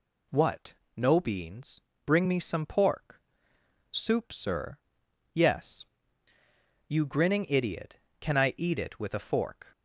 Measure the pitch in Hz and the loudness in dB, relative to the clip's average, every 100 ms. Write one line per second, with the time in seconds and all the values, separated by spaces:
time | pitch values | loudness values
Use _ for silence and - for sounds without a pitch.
0 | _ _ _ 131 151 - - _ _ - | _ _ _ 2 2 0 -16 _ _ -2
1 | 123 170 175 98 82 104 - - _ _ | 2 4 2 -4 -6 -12 -12 -12 _ _
2 | - 160 180 180 - 160 156 - 202 - | 2 2 4 0 0 -2 -2 2 2 0
3 | _ - _ _ _ _ _ _ _ - | _ -20 _ _ _ _ _ _ _ -4
4 | - 226 - - - 82 - - _ _ | 0 0 -2 -6 -4 -4 -6 -14 _ _
5 | _ _ _ 160 160 69 - - - _ | _ _ _ 2 2 2 -4 -4 -6 _
6 | _ _ _ _ _ _ _ _ _ 151 | _ _ _ _ _ _ _ _ _ -4
7 | 147 143 170 202 196 139 120 82 - - | -2 0 2 0 0 2 2 -2 -12 -20
8 | _ _ - 139 135 - 175 135 - - | _ _ -2 2 2 0 -2 -2 -4 -6
9 | 104 104 - 135 90 - - _ | -6 -6 -2 -2 -2 -10 -20 _